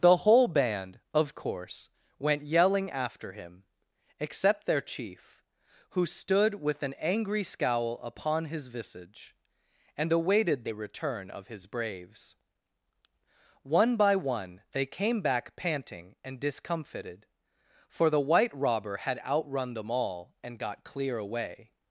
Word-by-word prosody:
The 180 0 +9
whole 235 +6 +8
band, 105 - 0
of 150 -1 +2
course, 90 0 -6 0.3
went 150 +1 +1
yelling 185 +6 +4
after 125 - -5
him, 90 +2 -15 0.5
except - - +2
their - - +2
chief, - - -9 0.5
who 180 -1 +1
stood 200 +5 +3
with 150 -6 -2
an 135 -2 -3
angry 210 +4 0
scowl 120 -8 0
upon 155 +6 -2
his 155 -2 -6
visage, 105 -6 -10 0.6
and 155 +3 -1
awaited 165 - +3
the 115 - -4
return 110 0 -5
of 100 - -12
his 100 -5 -9
braves. 105 -5 -6 1.3
One 195 - +4
by 205 -2 +6
one 110 - -3
they 135 0 0
came 210 - 0
back 125 -8 0
panting 135 - -4
and 130 -1 -10
discomfited, 145 - -4 0.6
for 165 - +3
the 150 -1 +3
white 165 - +4
robber 110 -7 0
had 125 - -3
outrun 135 -4 -2
them 110 0 -6
all 90 -8 -3
and 120 -1 -11
got 105 - -6
clear 135 -4 -4
away. 115 +2 -6
135 Hz, 135 wpm, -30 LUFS, 110-165 Hz, 1.3 s, The